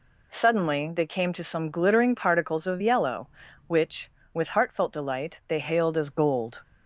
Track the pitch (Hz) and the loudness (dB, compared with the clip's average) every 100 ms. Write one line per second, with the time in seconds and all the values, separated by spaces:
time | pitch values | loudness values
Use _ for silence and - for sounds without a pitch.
0 | _ _ _ - 233 226 170 143 156 170 | _ _ _ 2 4 4 0 0 -2 -2
1 | 160 - 180 175 165 165 160 156 185 220 | -2 -2 -2 -2 -4 -4 -4 0 4 4
2 | 247 240 185 170 160 160 180 180 208 247 | 2 2 2 2 0 -4 -2 -2 0 2
3 | 143 107 - - - - _ 165 165 - | 0 -4 -10 -20 -20 -20 _ 2 2 -4
4 | - _ _ 165 160 208 240 - 165 151 | -12 _ _ -4 0 0 0 0 -2 -2
5 | 139 131 160 - - 156 143 165 165 160 | -4 -4 -6 -12 -6 -6 0 0 2 0
6 | 143 147 151 127 117 - - _ | -2 0 2 2 -4 -10 -20 _